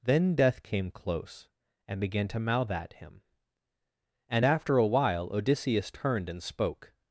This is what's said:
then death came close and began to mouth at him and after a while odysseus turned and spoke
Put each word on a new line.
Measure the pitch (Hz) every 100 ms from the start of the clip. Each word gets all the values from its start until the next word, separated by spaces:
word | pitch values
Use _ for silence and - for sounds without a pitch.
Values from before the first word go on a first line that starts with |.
then | - 147 185
death | 160 131 -
came | - 101 92
close | - - 82 - - - _ _ _ -
and | 98
began | 98 101 104
to | 113
mouth | 113 120 113
at | 87 85
him | - 78 98 _ _ _ _ _ _ _ _ _ _ _
and | 117
after | 127 156 - 131
a | 110
while | 123 127 87 87
odysseus | 104 107 143 - 110 -
turned | - 139 113 87
and | 87
spoke | - - 95 - - _ _